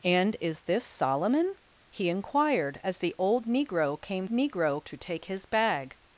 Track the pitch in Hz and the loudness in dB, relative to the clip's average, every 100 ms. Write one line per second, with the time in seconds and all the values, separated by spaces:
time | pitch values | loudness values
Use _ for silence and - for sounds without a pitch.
0 | 180 180 190 214 170 160 - 196 - - | 4 4 2 0 -2 -4 0 0 0 -2
1 | 135 139 190 285 359 392 _ _ _ - | 0 2 2 2 0 -4 _ _ _ -2
2 | 175 185 - 285 302 240 139 139 190 185 | 0 0 0 0 2 2 0 -2 -6 -2
3 | 175 - 185 240 226 247 285 175 147 147 | -2 0 2 2 2 0 0 2 0 0
4 | - 190 190 233 285 185 156 143 - - | -4 -4 -2 0 0 2 0 0 -6 -12
5 | - 165 - 190 - 220 226 156 135 - | -6 -6 -6 -8 -2 2 2 0 -6 -16
6 | _ | _